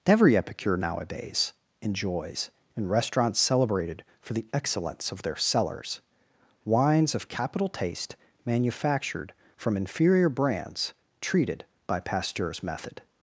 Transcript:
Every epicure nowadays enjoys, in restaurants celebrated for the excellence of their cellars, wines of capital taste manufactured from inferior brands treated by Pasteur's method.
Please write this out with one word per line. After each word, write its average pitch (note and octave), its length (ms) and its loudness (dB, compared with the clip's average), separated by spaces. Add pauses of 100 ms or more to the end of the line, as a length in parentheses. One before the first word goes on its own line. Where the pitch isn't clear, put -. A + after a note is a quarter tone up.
Every G3 280 8
epicure F#2 420 0
nowadays F2 760 -4 (260)
enjoys, F#2 720 -4 (260)
in G#2+ 140 -2
restaurants A#2 500 0
celebrated G2 640 0 (160)
for - 140 -10
the A2 180 -2
excellence - 600 -4
of F#2+ 100 -12
their D#2 140 -4
cellars, - 680 -2 (640)
wines D3 480 4
of - 160 -6
capital F#3 380 -4
taste - 480 -6 (280)
manufactured B2 880 -2 (260)
from A2 180 0
inferior E3+ 540 4
brands B2+ 640 -2 (280)
treated A2+ 440 0 (240)
by F2+ 100 0
Pasteur's F2+ 640 -4
method. - 380 -8 (220)